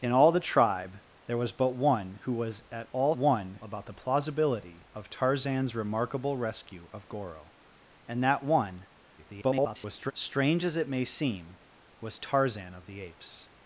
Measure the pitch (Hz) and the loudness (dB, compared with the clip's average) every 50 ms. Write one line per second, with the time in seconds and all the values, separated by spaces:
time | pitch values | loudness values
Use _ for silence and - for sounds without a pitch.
0 | 131 120 123 127 143 165 165 180 175 - - 143 123 110 98 92 92 92 95 101 | 0 4 6 8 8 8 6 4 -2 4 6 6 6 6 4 -2 -6 -8 -12 -16
1 | - - - - - - 120 120 120 117 - - 131 131 127 123 131 147 127 107 | -20 -20 -20 -16 -6 -4 -2 0 0 -2 2 2 2 2 2 2 2 2 2 2
2 | 95 92 98 107 - 131 123 117 117 113 107 - - - - 113 113 - - 131 | 0 -8 -12 -8 -4 -4 -2 -2 -2 -4 -6 -10 -12 -12 -12 -12 -10 -6 -2 0
3 | 135 147 156 123 135 147 127 107 95 92 95 104 120 104 110 104 - - 101 - | 2 2 2 4 4 4 4 4 0 -8 -10 -12 -12 -10 -10 -10 -10 -12 -16 -8
4 | - 131 131 143 139 151 143 151 156 147 123 104 - 87 85 85 - - - 107 | -2 0 0 2 0 0 0 2 2 2 2 0 -4 -12 -18 -20 -20 -14 -14 -14
5 | 104 - - - 127 127 143 135 127 139 135 131 131 123 113 117 107 104 107 110 | -12 -12 -4 0 2 2 2 2 0 0 0 0 0 0 -2 -2 -2 0 0 0
6 | 120 120 - 131 123 143 139 127 120 110 110 - - - 101 85 87 - - 104 | 0 -2 -2 -4 -2 -2 -2 -2 -2 -4 -4 -6 -12 -14 -16 -16 -16 -14 -16 -16
7 | - - - 104 101 90 80 78 76 - - - - - - - - - - - | -14 -10 -10 -8 -8 -8 -10 -12 -18 -20 -20 -20 -20 -20 -20 -20 -20 -20 -20 -20
8 | - - 120 123 127 131 139 - 139 139 160 147 107 95 92 90 92 - - - | -10 -6 -2 2 4 4 4 2 2 2 2 2 2 0 -6 -12 -16 -18 -20 -20
9 | - - - - - - 104 98 101 131 135 131 139 117 107 - - 104 - - | -20 -20 -20 -20 -20 -16 -16 0 0 2 4 4 2 2 0 -6 -6 -6 -8 -6
10 | - 135 - - - - - 139 131 143 165 175 170 180 151 165 156 139 131 127 | -8 -8 -6 -4 -6 -2 0 2 4 4 4 2 2 0 0 -2 -2 -2 -2 -2
11 | 127 - - - 156 135 104 90 82 82 92 - - - - - - - - - | -2 -2 -2 0 0 0 -2 -4 -8 -14 -18 -20 -20 -20 -20 -20 -20 -20 -18 -12
12 | 113 110 - - - - - 139 135 131 104 104 90 90 90 92 87 - 98 101 | -10 -8 -8 -8 -4 2 2 4 4 2 0 -4 -8 -12 -14 -14 -14 -14 -12 -12
13 | 95 87 82 - - - - - - - - - - | -12 -12 -14 -16 -16 -16 -14 -16 -18 -20 -20 -20 -20